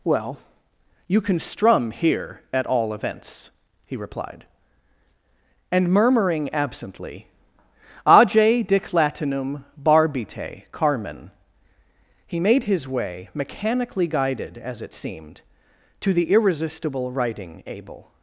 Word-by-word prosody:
"Well, - - -1 0.7
you 210 +4 +3
can 190 -4 0
strum 205 - +2
here, 165 +8 -1
at 130 0 0
all 115 -4 0
events," 105 - -7 0.3
he - - -8
replied; - - -10 1.3
and 180 -1 +2
murmuring 195 - +3
absently, 140 -10 -6 0.8
Age, 220 +1 +7
dic 195 -1 0
Latinum, 140 -3 -1
barbite, 150 -5 +1
carmen, 145 -9 -3 0.9
he 170 - -5
made 225 +10 +3
his 185 -10 -1
way, 90 -8 -5
mechanically 205 - -2
guided 135 -5 -3
as - - -9
it - - -11
seemed, 80 -1 -10 0.6
to 195 - +1
the 175 -1 0
irresistible 160 - +1
writing 115 -10 -5
able. - - -13
155 Hz, 105 wpm, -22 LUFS, 130-195 Hz, 1.3 s, Age